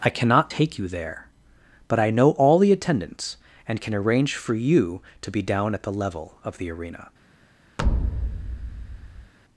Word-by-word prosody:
I - - +5
cannot 125 +6 +3
take 155 -2 -1
you 95 - -5
there, 85 -3 -9 0.6
but 115 - +1
I 110 0 +3
know 125 +6 +6
all 145 +3 +6
the 200 0 +6
attendants, 180 -7 -3 0.3
and 110 -2 -4
can 110 - -7
arrange 115 +8 +1
for 120 - -4
you 110 - +2 0.2
to - - -10
be 105 - -2
down 100 +1 -1
at - - -8
the 100 - -6
level 100 -4 -7
of - - -9
the 90 -2 -8
arena. 85 +1 -12
110 Hz, 155 wpm, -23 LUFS, 100-140 Hz, 0.6 s, know